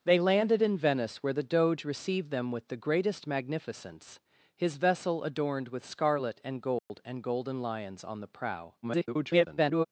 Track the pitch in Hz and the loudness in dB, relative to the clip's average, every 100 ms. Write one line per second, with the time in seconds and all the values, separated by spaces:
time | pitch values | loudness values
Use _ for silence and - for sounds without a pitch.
0 | - 180 185 196 220 220 214 190 147 135 | 6 4 6 4 4 4 4 4 2 2
1 | 113 - 139 135 135 165 165 160 147 139 | -2 -2 -2 -2 0 2 4 2 -4 -4
2 | - 185 151 135 123 120 _ 123 147 165 | -2 -2 -2 -4 -2 -4 _ -6 0 0
3 | 196 196 151 139 127 160 - - 92 80 | 0 -4 -4 -4 -2 -6 -6 -12 -12 -16
4 | - - _ _ _ _ 175 143 180 180 | -20 -20 _ _ _ _ -2 2 2 2
5 | 180 165 156 147 147 135 127 123 - - | 0 -2 -4 -2 -2 -2 0 -2 -2 0
6 | 151 147 123 - 135 131 131 123 _ 104 | 2 2 -2 -6 -8 -4 -2 -2 _ -14
7 | - 127 120 123 127 131 120 110 98 92 | -10 -8 -4 -4 -2 -4 -4 -4 -8 -10
8 | 90 107 104 - 120 90 85 _ 117 165 | -10 -10 -10 -8 -6 -6 -10 _ -2 -2
9 | - 147 139 175 170 160 147 165 160 | 0 -4 2 4 4 2 2 2 0